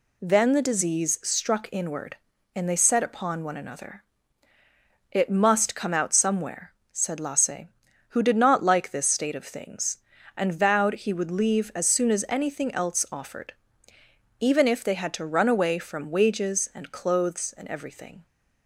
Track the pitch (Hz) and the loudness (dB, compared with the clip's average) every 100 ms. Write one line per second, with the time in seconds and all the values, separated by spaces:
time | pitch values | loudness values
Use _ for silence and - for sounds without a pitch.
0 | _ _ 180 202 240 285 262 208 175 165 | _ _ 2 4 4 2 2 0 0 -2
1 | 160 - - - - 214 - 190 175 147 | -2 -2 -2 -4 0 -2 -2 -6 -6 -6
2 | - - _ _ _ - 180 175 - 233 | -10 -16 _ _ _ -6 -2 2 2 2
3 | - - 180 165 156 151 - - - 202 | 0 -6 -6 -6 -6 -10 -12 -14 -16 -18
4 | _ _ _ _ _ _ _ _ _ _ | _ _ _ _ _ _ _ _ _ _
5 | _ 196 - 196 220 220 - - 180 165 | _ 0 2 4 4 4 0 -4 -2 -2
6 | 131 - 190 196 151 - - _ _ - | 2 2 2 0 -4 -10 -18 _ _ -6
7 | - 160 151 139 - 160 165 _ _ _ | -6 -4 -2 0 0 -2 -18 _ _ _
8 | _ 240 226 220 254 277 185 185 - 143 | _ 2 2 6 4 6 4 2 2 -4
9 | - - 151 143 - - - - - - | 0 0 -2 -6 -10 -14 -14 -6 -6 -6
10 | _ _ - - 190 170 196 208 202 214 | _ _ -16 -4 -2 2 4 4 2 0
11 | 220 180 165 185 220 220 214 170 170 - | -4 -2 -2 0 2 2 0 -2 0 2
12 | 240 208 - 262 294 285 277 - 175 - | 2 2 0 -2 -2 -2 -4 -2 -2 -2
13 | - 143 - - - - _ _ _ _ | -6 -8 -12 -14 -16 -18 _ _ _ _
14 | _ _ _ _ 247 285 254 240 - 185 | _ _ _ _ 2 4 4 2 -2 -2
15 | 175 - 160 160 170 160 170 170 - 156 | -4 -6 -2 2 2 4 2 0 -6 -10
16 | 151 170 220 214 196 196 - 175 - - | -4 2 2 2 -4 -2 -4 -8 -16 -6
17 | 180 180 175 175 - - 175 156 147 - | 0 0 0 -4 -10 -10 -12 -12 -12 -16
18 | - - _ _ _ _ | -20 -20 _ _ _ _